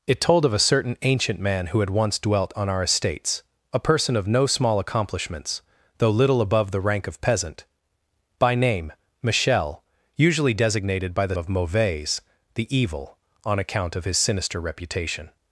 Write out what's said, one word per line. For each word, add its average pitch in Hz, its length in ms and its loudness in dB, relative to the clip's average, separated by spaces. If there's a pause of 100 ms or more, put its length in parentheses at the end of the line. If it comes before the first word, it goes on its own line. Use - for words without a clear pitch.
It 127 120 0
told 170 260 4
of 120 80 2
a 104 60 0
certain 127 440 0
ancient 123 360 0
man 95 280 -2
who 110 140 0
had 95 100 -2
once 92 260 0
dwelt 101 380 0
on 101 140 -2
our 95 140 -2
estates, - 600 -2 (280)
a 127 80 -2
person 147 360 2
of 98 120 0
no 127 200 2
small 113 320 2
accomplishments, 90 840 -4 (380)
though 117 100 4
little 127 320 4
above 107 300 2
the 98 100 -2
rank 101 240 0
of - 160 -10
peasant; 90 440 -2 (760)
by 123 160 4
name, 110 360 0 (300)
Michel, 107 600 0 (340)
usually 143 380 2
designated 98 580 0
by 98 140 0
the 92 100 -2
of 85 120 -6
Mauvais, 90 680 0 (360)
the 120 200 -4
Evil, 80 440 -2 (260)
on 104 140 0
account 95 360 -4
of 90 100 -4
his 92 120 -2
sinister 98 420 -2
reputation. 82 680 -6 (240)